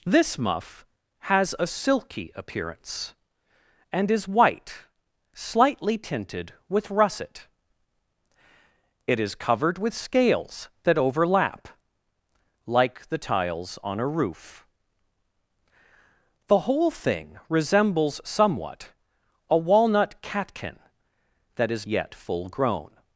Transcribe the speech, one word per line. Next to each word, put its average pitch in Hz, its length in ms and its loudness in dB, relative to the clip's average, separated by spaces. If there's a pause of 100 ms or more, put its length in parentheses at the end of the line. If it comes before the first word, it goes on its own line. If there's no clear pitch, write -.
This 285 340 2
muff 92 440 -4 (420)
has 190 340 2
a 175 80 0
silky - 680 -4
appearance - 800 -10 (800)
and 185 180 0
is 220 180 0
white 196 460 2 (600)
slightly 226 640 0
tinted 98 560 -6 (140)
with 208 240 -2
russet. - 560 0 (1600)
It 123 120 2
is 104 160 -2
covered 139 420 0
with 220 160 -4
scales - 760 0 (140)
that 165 140 4
overlap 156 680 2 (1000)
like 123 440 0
the 160 80 -4
tiles 90 680 -2
on 101 160 -4
a 123 80 -2
roof. 143 580 -6 (1800)
The 196 180 4
whole 302 260 2
thing 80 460 -4 (100)
resembles 160 760 2
somewhat 127 680 -2 (580)
a 165 60 6
walnut 208 640 2
catkin - 580 -8 (760)
that 117 160 0
is 104 160 -8
yet 104 300 -4
full 90 320 -6
grown. 101 480 -4 (200)